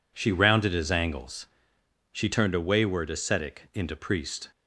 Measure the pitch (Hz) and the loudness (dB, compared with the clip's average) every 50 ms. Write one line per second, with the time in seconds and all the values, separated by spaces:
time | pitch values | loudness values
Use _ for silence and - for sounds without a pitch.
0 | _ _ _ - - 117 92 87 98 104 110 110 101 101 87 85 80 78 92 85 | _ _ _ -2 0 0 4 6 6 6 6 6 4 2 0 0 0 0 0 0
1 | 85 82 76 65 62 - - - - _ _ _ _ _ _ _ _ _ _ _ | 0 -2 -4 -6 -10 -12 -14 -16 -16 _ _ _ _ _ _ _ _ _ _ _
2 | _ _ _ - - 104 - 120 107 98 87 87 82 87 101 110 110 101 92 87 | _ _ _ -4 -4 -2 0 2 2 2 0 0 0 2 2 2 2 0 0 -2
3 | 80 76 80 - - - 107 90 78 73 - - - _ _ 107 90 76 80 - | -4 -4 -6 -6 -2 -2 -2 -2 -2 -6 -12 -16 -20 _ _ -6 -6 -6 -6 -10
4 | - - 104 82 69 - - - - - _ _ _ | -4 -2 -2 -2 -2 -8 -10 -12 -14 -16 _ _ _